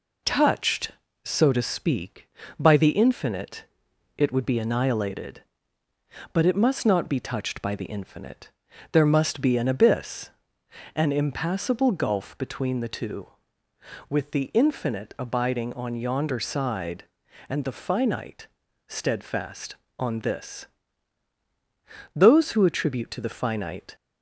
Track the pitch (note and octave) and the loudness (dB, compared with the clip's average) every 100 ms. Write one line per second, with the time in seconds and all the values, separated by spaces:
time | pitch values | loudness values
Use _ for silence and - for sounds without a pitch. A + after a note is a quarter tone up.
0 | _ _ - B3+ D4 - - - - _ | _ _ -6 2 2 2 -2 -4 -8 _
1 | _ _ - - D3 B2 - - F3 A2+ | _ _ -10 2 4 4 -2 -4 -2 -2
2 | F2+ - _ - - - D3 D3+ D#3 F#3 | -6 -16 _ -20 -20 2 4 6 4 4
3 | B3 A#3+ B2 F#2+ - - - _ _ _ | 2 2 -4 -4 -8 -14 -18 _ _ _
4 | _ - C#3+ C3 A#2 A#2+ A2+ A#2+ C3 A2+ | _ -2 0 0 0 -2 0 0 2 0
5 | G2+ F#2 E2+ - _ _ _ _ _ _ | -2 -4 -10 -14 _ _ _ _ _ _
6 | _ - - E3 E3 F#3+ A#3 C4+ A3 F3+ | _ -20 -4 2 2 4 2 2 2 2
7 | - C3 - A#2 - - G#2 G2+ F#2+ G2+ | 2 -4 -2 -6 -6 -6 -4 -4 -6 -8
8 | F#2+ - C#2+ - - _ _ - - E3 | -10 -14 -14 -16 -20 _ _ -20 0 4
9 | D3+ D#3 D#3 - B2+ A#2+ B2 C3+ A3+ F2 | 6 4 2 0 0 2 0 4 4 4
10 | - - - _ _ _ _ - - - | -2 -14 -16 _ _ _ _ -20 -8 -2
11 | D#3 C#3+ D3 C3 E3 F#3+ - A#3+ C4 F#3 | 0 2 -2 -2 -4 -4 -2 2 2 2
12 | A#2 G#2 - - C3 - C3 B2+ A#2 - | 0 -2 -4 -8 -8 -4 -2 -2 -4 -6
13 | A2 G2+ - _ _ _ _ _ - - | -6 -6 -10 _ _ _ _ _ -20 -20
14 | - C#3+ - - C3+ A3 D4 - D3 G2+ | -4 -4 0 -4 0 2 2 0 -4 -4
15 | A2 - B2 B2 B2 B2 A#2 B2 A#2+ A#2+ | -8 -10 -4 -2 0 -2 -4 -6 -6 -4
16 | B2 C3 D3+ B2 - C#3+ C3+ G#2 E2+ F2 | -2 -2 -2 -4 -4 -4 -2 -2 -4 -8
17 | - _ _ - - D3 C3+ - - G3 | -14 _ _ -20 -6 -4 -4 -8 -4 0
18 | B3+ B2 G#2 - - _ _ _ _ - | 0 -2 -8 -18 -20 _ _ _ _ -4
19 | C#3+ A2 - G2+ F#2 - - - _ - | -2 -2 -4 -6 -6 -12 -16 -16 _ -6
20 | B2 A2+ A#2 G2 - - - _ _ _ | -4 -2 -4 -4 -8 -18 -20 _ _ _
21 | _ _ _ _ _ _ _ _ _ - | _ _ _ _ _ _ _ _ _ -20
22 | - D3+ G3 D#4 D4+ A3+ F#3 - D3+ A#2+ | -14 6 8 8 4 2 2 2 -2 -2
23 | - - A2 - A#2+ A2 F2 F2+ - - | -6 -6 -8 -4 -4 -2 -4 -8 -14 -20
24 | _ _ | _ _